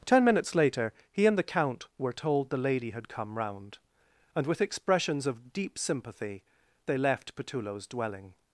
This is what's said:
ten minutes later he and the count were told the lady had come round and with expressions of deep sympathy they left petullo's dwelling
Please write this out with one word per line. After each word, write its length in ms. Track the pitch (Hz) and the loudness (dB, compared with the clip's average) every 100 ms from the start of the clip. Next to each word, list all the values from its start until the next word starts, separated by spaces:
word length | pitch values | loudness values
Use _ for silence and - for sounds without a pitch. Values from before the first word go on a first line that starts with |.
ten 180 | - 254 | 6 6
minutes 320 | 240 214 - | 6 4 2
later 380 | 170 147 127 113 _ _ | 2 2 2 -4 _ _
he 140 | - | 2
and 120 | 214 202 | 6 6
the 60 | |
count 420 | - 180 143 120 - - | 4 0 0 -2 -12 -4
were 160 | 131 | -4
told 360 | - 156 143 135 | -2 0 0 0
the 80 | 135 | -2
lady 340 | 131 131 117 | 0 0 -2
had 160 | 107 113 | -10 -10
come 300 | - 107 113 | -8 -6 -4
round 400 | 107 98 98 - _ _ _ _ _ | -6 -6 -16 -20 _ _ _ _ _
and 120 | 165 143 | -4 -2
with 140 | 165 | -2
expressions 640 | 208 - - 185 - 143 135 | -2 -2 0 2 2 -2 -4
of 260 | 117 123 | -6 -10
deep 240 | - 196 - | -8 -8 -6
sympathy 680 | - 143 113 - 104 98 _ _ _ _ - | -4 -4 -6 -10 -10 -10 _ _ _ _ -4
they 100 | 135 | 0
left 400 | 135 127 - - | 2 0 -6 -12
petullo's 500 | - 135 104 101 - | -8 -6 -6 -8 -8
dwelling 480 | 123 110 98 98 92 _ | -6 -4 -6 -16 -20 _